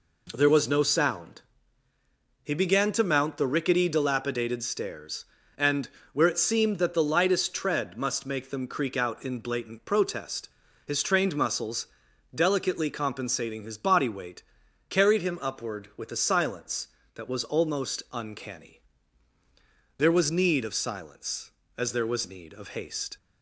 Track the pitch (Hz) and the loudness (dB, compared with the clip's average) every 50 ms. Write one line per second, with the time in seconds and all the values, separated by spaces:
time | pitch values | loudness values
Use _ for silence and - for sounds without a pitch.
0 | _ _ _ _ _ - - 117 143 147 151 151 131 123 143 147 143 - - 165 | _ _ _ _ _ -14 0 4 6 6 6 6 4 4 2 2 2 2 2 2
1 | 147 135 107 87 85 - - - _ _ _ _ _ _ _ _ _ _ _ _ | 2 0 0 -4 -12 -16 -20 -20 _ _ _ _ _ _ _ _ _ _ _ _
2 | _ _ _ _ _ _ _ _ _ - 147 151 185 170 190 196 202 214 - 226 | _ _ _ _ _ _ _ _ _ -4 0 0 2 4 4 4 4 2 2 2
3 | 220 180 151 143 143 160 - - 147 127 135 165 160 180 170 180 180 175 143 156 | 2 4 4 4 4 2 0 0 0 2 2 2 4 4 4 4 4 4 2 2
4 | 143 143 135 135 135 143 123 123 120 117 123 120 113 - - - 110 98 82 76 | 2 2 0 0 -2 -2 -2 0 0 0 -2 -4 -4 -6 -6 -6 -6 -6 -6 -10
5 | 76 76 - - - _ _ _ _ _ _ - 147 143 143 143 131 - - - | -12 -12 -12 -12 -12 _ _ _ _ _ _ 0 0 2 2 0 -4 -6 -12 -20
6 | - _ _ 139 160 175 165 - - - 226 226 220 214 208 156 180 170 175 170 | -20 _ _ 4 4 4 4 0 0 2 2 2 2 2 2 0 0 0 2 0
7 | 156 147 151 170 185 185 185 - - - - - - 196 170 135 110 92 90 113 | 0 2 2 2 4 4 2 2 0 -4 -6 -4 -2 0 0 0 -2 -4 -6 -4
8 | 135 135 - - - 135 139 135 131 - - 131 127 123 - - 143 131 - 135 | -4 -2 -2 -4 -6 -4 -6 -6 -4 -6 -6 -6 -6 -6 -4 -4 -4 -2 0 0
9 | 123 120 110 - - 131 127 117 104 120 120 120 113 110 113 113 _ - 196 214 | 0 0 -2 -4 -6 -6 -6 -6 -4 -2 -4 -2 -4 -6 -14 -16 _ 0 2 2
10 | 196 - - 113 85 - - - - _ _ _ _ _ _ _ _ - 147 - | 2 2 -2 -8 -8 -8 -10 -10 -10 _ _ _ _ _ _ _ _ -4 -4 -4
11 | - - 196 190 196 196 151 147 131 113 - - 120 107 120 - - _ _ _ | 0 2 2 2 2 2 2 0 0 0 0 -4 -4 -4 -6 -8 -8 _ _ _
12 | _ _ _ _ _ _ - 123 165 185 202 185 - 185 - 170 160 147 - - | _ _ _ _ _ _ 0 2 2 4 4 2 0 -2 -2 0 -2 -4 -2 -2
13 | 147 139 123 - 127 123 - - 120 113 110 110 104 113 107 - - 190 185 175 | -2 -2 -2 -2 -4 -4 -2 -2 -4 -4 -6 -8 -8 -10 -12 -4 2 4 4 4
14 | 143 117 101 98 90 90 90 - _ _ _ _ _ _ _ _ _ _ - 190 | 4 2 -2 -4 -10 -10 -14 -16 _ _ _ _ _ _ _ _ _ _ 4 4
15 | 196 208 220 208 165 180 175 - 135 135 131 - 117 113 107 104 101 - _ - | 6 6 6 4 2 -2 -4 -2 -4 -6 -4 -4 -8 -6 -6 -8 -10 -12 _ -10
16 | 113 - 117 - - - 196 180 165 127 98 85 - - - - - _ _ _ | -8 -6 -4 -4 0 2 2 2 2 0 -4 -8 -10 -8 -8 -8 -8 _ _ _
17 | _ _ _ - 113 120 131 123 117 - 147 160 170 156 151 143 131 - - - | _ _ _ -14 -6 -6 -4 -4 -4 0 2 2 2 2 0 -4 -4 -4 -6 -8
18 | - _ 127 123 110 107 104 - - 107 92 82 - - - _ _ _ _ _ | -10 _ -8 -8 -8 -8 -12 -12 -12 -14 -14 -16 -18 -20 -20 _ _ _ _ _
19 | _ _ _ _ _ _ _ _ _ _ _ _ _ _ _ _ _ _ _ - | _ _ _ _ _ _ _ _ _ _ _ _ _ _ _ _ _ _ _ 2
20 | 143 165 165 175 156 147 165 175 185 180 160 135 113 107 - - - 123 104 95 | 4 4 6 4 2 2 2 2 2 2 2 2 0 -2 -6 -4 -4 -4 -6 -8
21 | 82 73 69 - - - - - - - _ _ _ _ _ - 123 117 113 120 | -10 -14 -18 -12 -10 -8 -8 -8 -10 -16 _ _ _ _ _ -6 -6 -2 -2 -2
22 | 113 113 120 117 - 90 95 92 85 78 - 104 101 - - 117 95 - - - | 0 0 -2 -2 -4 -6 -10 -14 -14 -16 -16 -16 -16 -10 -10 -10 -10 -8 -8 -8
23 | - - - _ _ _ _ _ | -8 -8 -10 _ _ _ _ _